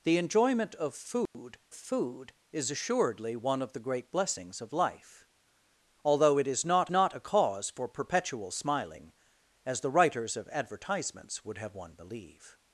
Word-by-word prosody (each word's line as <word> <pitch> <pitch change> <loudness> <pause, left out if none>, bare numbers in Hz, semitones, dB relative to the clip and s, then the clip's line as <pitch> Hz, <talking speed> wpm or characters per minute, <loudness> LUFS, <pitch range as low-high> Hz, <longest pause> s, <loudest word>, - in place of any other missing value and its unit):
The 165 +1 +5
enjoyment 220 +6 +3
of 150 -3 -4
food 240 0 -5
food 130 - -5 0.2
is 145 -2 -1
assuredly 120 - 0
one 135 +3 -1
of 130 - -7
the - - -7
great 125 0 -4
blessings 100 - -2
of - - -12
life, - - -2 0.8
although 145 0 +6
it 140 -1 +2
is 135 +4 +1
not 180 0 +4
not 190 -1 +4
a - - -10
cause 100 - +2
for 125 -2 -7
perpetual 180 +6 -2
smiling, 130 - -3 0.5
as 130 -1 -2
the 140 - -1
writers 130 - +4
of - - -8
advertisements - - -4
would 110 +1 -10
have 105 -1 -9
one 85 -4 -13
believe. 90 +7 -15
140 Hz, 155 wpm, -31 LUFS, 115-175 Hz, 0.8 s, although